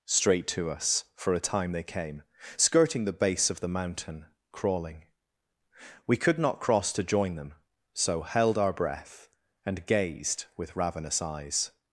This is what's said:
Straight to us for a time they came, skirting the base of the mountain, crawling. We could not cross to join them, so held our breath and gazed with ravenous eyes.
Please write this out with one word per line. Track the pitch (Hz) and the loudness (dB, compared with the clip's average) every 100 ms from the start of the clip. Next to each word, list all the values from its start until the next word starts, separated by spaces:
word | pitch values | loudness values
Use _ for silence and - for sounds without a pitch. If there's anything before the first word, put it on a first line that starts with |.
Straight | - - 107 92 85 | 0 2 4 4 2
to | - 82 | -4 -4
us | 73 - - - | -2 -2 -2 -4
for | - - | -4 0
a | 87 | 0
time | - 101 90 | 0 -2 -2
they | 85 | -4
came, | 82 98 78 73 - _ - - | -4 -6 -6 -10 -16 _ -16 -2
skirting | - 160 160 123 | 4 6 4 2
the | 101 | -2
base | 87 98 92 - | 2 2 2 0
of | 87 | -2
the | 90 | -4
mountain, | 92 90 87 - 80 80 _ _ | -2 -4 -6 -10 -12 -14 _ _
crawling. | - 101 92 82 80 _ _ _ _ _ _ _ - - - - | -4 0 0 -4 -12 _ _ _ _ _ _ _ -20 -20 -10 0
We | 123 | 4
could | - 160 | 4 4
not | 147 - | 0 0
cross | - 107 - | 4 4 4
to | - | -4
join | 90 104 98 | 0 2 2
them, | 82 71 - _ _ _ | -4 -10 -14 _ _ _
so | - - 82 | -4 0 0
held | 76 117 113 107 | 0 2 4 4
our | 98 | 0
breath | 85 82 73 - - - _ _ _ | 2 -2 -2 -12 -20 -20 _ _ _
and | - 92 85 | -6 -6 2
gazed | 110 90 71 73 - - - | 2 2 -4 -6 -6 -8 -10
with | 82 92 | -8 -2
ravenous | 87 82 78 - | -2 -2 -4 -4
eyes. | 82 76 73 - - _ _ | -4 -6 -4 -4 -4 _ _